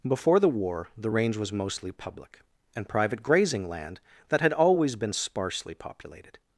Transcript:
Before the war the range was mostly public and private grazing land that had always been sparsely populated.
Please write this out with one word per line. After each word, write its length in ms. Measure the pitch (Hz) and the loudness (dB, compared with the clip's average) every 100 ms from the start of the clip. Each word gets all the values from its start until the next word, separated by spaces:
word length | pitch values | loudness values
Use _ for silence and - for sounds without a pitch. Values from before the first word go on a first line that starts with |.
| 131 | -2
Before 320 | 131 165 190 | 0 4 4
the 100 | 196 | 4
war 380 | 117 92 85 85 - | 2 -2 -4 -8 -8
the 140 | 110 | -2
range 260 | 110 113 | 0 0
was 160 | 107 101 | 0 -4
mostly 400 | 104 98 - 92 | -4 -4 -6 -10
public 480 | - - 78 - - _ _ _ | -10 -14 -14 -20 -20 _ _ _
and 140 | - 104 | -12 -4
private 340 | 110 107 113 | 0 0 -2
grazing 460 | 135 165 202 117 92 | 2 2 4 -2 -6
land 320 | 85 78 92 _ - _ | -8 -10 -14 _ -20 _
that 100 | 151 | 2
had 140 | 160 | 2
always 420 | 156 170 170 147 | 4 4 6 2
been 160 | 113 107 | 0 -4
sparsely 640 | - - - 92 - 87 | -4 -4 -4 -4 -6 -10
populated. 640 | - - - - - - - _ | -14 -14 -14 -18 -20 -20 -20 _